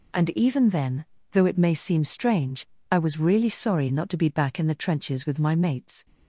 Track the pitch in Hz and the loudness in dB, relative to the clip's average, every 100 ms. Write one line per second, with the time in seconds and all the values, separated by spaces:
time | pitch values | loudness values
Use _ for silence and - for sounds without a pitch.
0 | _ 180 170 214 247 277 240 175 131 131 | _ 0 0 2 2 4 2 2 -2 -4
1 | - - - 196 185 180 175 160 - 165 | -8 -20 -2 2 2 4 2 2 0 0
2 | 147 - 240 208 131 131 - - _ 180 | 0 -2 0 0 -2 -6 -12 -20 _ 0
3 | 160 151 160 208 233 - 233 175 135 135 | 0 0 2 2 0 -2 0 0 0 -2
4 | - 165 156 - 139 - 156 156 - 147 | -4 -2 0 0 -2 -2 -2 -2 -2 -4
5 | - 131 147 143 151 160 175 127 - - | -4 -6 -4 -2 0 0 0 -4 -8 -12
6 | - _ | -14 _